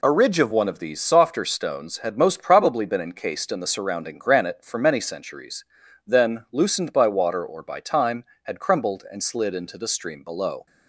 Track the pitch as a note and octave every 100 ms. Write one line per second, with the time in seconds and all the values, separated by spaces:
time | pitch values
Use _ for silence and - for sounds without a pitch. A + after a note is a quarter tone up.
0 | C#3 D3+ B3+ E3+ A#2+ A2 G2+ D#2+ D#2+ D2+
1 | - E3 D#3+ - F#2 - F2 C#2+ D#2+ -
2 | A2+ G#2+ F3+ - - F#3+ F#3+ A#2+ G2+ G2
3 | E2+ E2+ - D2+ - G2 F2 - G2 E2+
4 | D#2+ D2 - C3+ F2 - - A#2 D3 C3
5 | - D2 - C#2+ B1+ - _ _ _ _
6 | - B2 A#2 A2+ _ B2 G3 - E3 C#3+
7 | A2+ G2 F2 F2+ - D#2+ D#2 C#2+ - D3+
8 | A#2+ A#2+ _ _ - G2 - F3 A2 F#2+
9 | - G2+ - A#2+ G#2 F2+ F2 F2 F2+ -
10 | E2+ D2+ C#2 E2+ F#2 C2+ - _